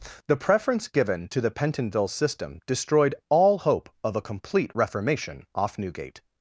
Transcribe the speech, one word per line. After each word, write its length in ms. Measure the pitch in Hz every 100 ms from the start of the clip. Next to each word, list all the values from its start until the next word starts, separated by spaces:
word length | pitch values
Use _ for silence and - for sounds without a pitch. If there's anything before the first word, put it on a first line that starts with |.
| - - -
The 80 |
preference 520 | 139 - 214 - 233 -
given 420 | 147 107 87 87
to 100 | 131
the 100 | 113
Pentonville 580 | - 147 143 113 104 98
system 520 | - 147 - 76 82 -
destroyed 480 | 127 - 151 143 - _
all 300 | 156 190 202
hope 300 | 160 107 - _
of 100 | 110
a 60 | 107
complete 520 | - 101 - 196 131
reformation 720 | 113 107 104 110 151 - 69 -
off 240 | - 101 -
Newgate. 420 | 95 80 67 - _ _